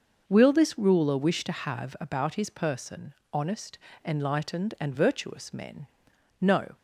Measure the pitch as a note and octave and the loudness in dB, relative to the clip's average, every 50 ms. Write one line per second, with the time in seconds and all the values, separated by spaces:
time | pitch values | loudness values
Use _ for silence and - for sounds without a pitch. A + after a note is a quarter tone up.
0 | _ _ _ _ _ _ G3 G#3+ B3 C#4 C#4 D#4+ D#4 - - - G#3 F#3+ F#3+ F3 | _ _ _ _ _ _ 6 8 8 8 8 6 4 4 2 0 4 4 4 6
1 | D#3 C#3+ C#3 C3+ C3+ E3 F3 - - - E3 - - D3 B2 A#2+ B2 C3 - - | 4 2 0 2 0 0 0 0 -6 -6 -8 -6 -6 -8 -6 -6 -8 -10 -10 -12
2 | D#3 - - C3+ C3+ D#3 - - G#3+ - _ - F3 D#3 C3+ - - - F3+ E3+ | -10 -6 -2 -2 -2 -2 -2 -4 -6 -6 _ -4 -2 -2 -2 -4 -8 -14 -14 -14
3 | F3 D3+ - _ _ _ - D3 D3 E3 G#3 - - - - _ - - - - | -14 -16 -18 _ _ _ -6 -4 -2 -2 -6 -6 -10 -16 -18 _ -20 -20 -20 -12
4 | _ - D#3 D3 C#3+ C#3 C#3+ D3 D3+ - - E3+ F#3 A3 - _ D3+ D3 B2+ C3+ | _ -4 -4 -2 -2 0 -2 -2 -4 -4 -6 -4 -4 -4 -4 _ -6 -6 0 2
5 | E3+ B3+ D4 - - - - - - - - B2+ - B1 - - D3 _ _ _ | 2 2 2 -2 -10 -10 -12 -12 -14 -14 -12 -12 -12 -12 -14 -16 -18 _ _ _
6 | _ _ _ _ _ _ _ _ F#3 F#3+ F#3+ D3 A#2 - - _ | _ _ _ _ _ _ _ _ 2 2 2 2 0 -6 -14 _